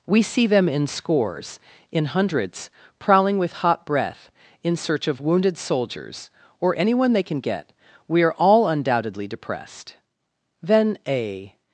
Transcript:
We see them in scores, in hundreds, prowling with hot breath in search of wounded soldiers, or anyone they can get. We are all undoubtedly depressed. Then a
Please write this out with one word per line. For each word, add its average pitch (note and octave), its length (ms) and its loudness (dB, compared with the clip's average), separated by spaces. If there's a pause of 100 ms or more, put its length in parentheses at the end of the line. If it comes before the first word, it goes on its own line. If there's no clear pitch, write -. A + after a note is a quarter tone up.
We G#3+ 160 4
see A#3+ 240 0
them F#3+ 200 4
in D3 200 0
scores, A2 720 -4 (320)
in D#3 140 0
hundreds, D3 680 -2 (260)
prowling G3 400 4
with F3 160 -2
hot - 320 0
breath C3 460 -4 (320)
in E3+ 120 0
search D#3+ 320 -4
of C#3 140 -4
wounded F3+ 380 0
soldiers, A2+ 720 -6 (280)
or F3+ 160 0
anyone A#3+ 380 2
they G3+ 100 2
can D3+ 160 -4
get. G2+ 320 -6 (360)
We E3+ 160 2
are E3 100 2
all G#3 340 4
undoubtedly A#2 600 -2
depressed. - 720 -12 (640)
Then G#3+ 440 2
a G#2 480 -4 (200)